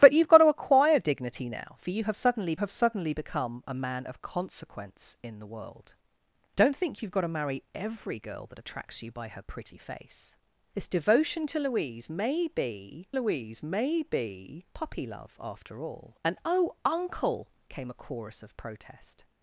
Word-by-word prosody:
But 280 Hz, -1 st, +14 dB
you've 325 Hz, +1 st, +6 dB
got 320 Hz, 0 st, +13 dB
to 320 Hz, -, +9 dB
acquire 295 Hz, 0 st, +6 dB
dignity 130 Hz, -, -3 dB
now, 115 Hz, -, -9 dB
for 180 Hz, -, -6 dB
you 215 Hz, +3 st, -2 dB
have 215 Hz, -1 st, +3 dB
suddenly 210 Hz, -9 st, +4 dB
have 205 Hz, -1 st, -2 dB
suddenly 205 Hz, -10 st, +2 dB
become 125 Hz, -5 st, -5 dB
a 135 Hz, -, -6 dB
man 130 Hz, 0 st, -5 dB
of 130 Hz, -, -13 dB
consequence 160 Hz, -, -4 dB
in 115 Hz, -3 st, -12 dB
the 105 Hz, -, -13 dB
world. 110 Hz, +1 st, -14 dB, 0.6 s
Don't 260 Hz, +8 st, +6 dB
think 325 Hz, -7 st, -4 dB
you've 205 Hz, -, -6 dB
got 190 Hz, -, +1 dB
to 170 Hz, -, -2 dB
marry 150 Hz, -4 st, -3 dB
every 215 Hz, -, -6 dB
girl -, -, -11 dB
that -, -, -19 dB
attracts -, -, -7 dB
you 115 Hz, -, -10 dB
by 115 Hz, -1 st, -10 dB
her -, -, -14 dB
pretty -, -, -12 dB
face. -, -, -9 dB, 0.4 s
This -, -, 0 dB
devotion 250 Hz, -, +3 dB
to 310 Hz, +2 st, -1 dB
Louise 150 Hz, -, -1 dB
may 250 Hz, -, -1 dB
be 120 Hz, -, -6 dB
Louise 135 Hz, -, -2 dB
may 245 Hz, -, 0 dB
be 115 Hz, -, -6 dB
'puppy 315 Hz, -, -7 dB
love,' -, -, -14 dB
after -, -, -11 dB
all, -, -, -11 dB
and" -, -, +1 dB
"Oh, 350 Hz, 0 st, +2 dB
Uncle!" 360 Hz, +8 st, -1 dB, 0.2 s
came 130 Hz, -3 st, -9 dB
a 125 Hz, -, -15 dB
chorus 115 Hz, -4 st, -8 dB
of 110 Hz, -, -21 dB
protest. 110 Hz, -3 st, -12 dB
175 Hz, 175 wpm, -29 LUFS, -, 0.6 s, But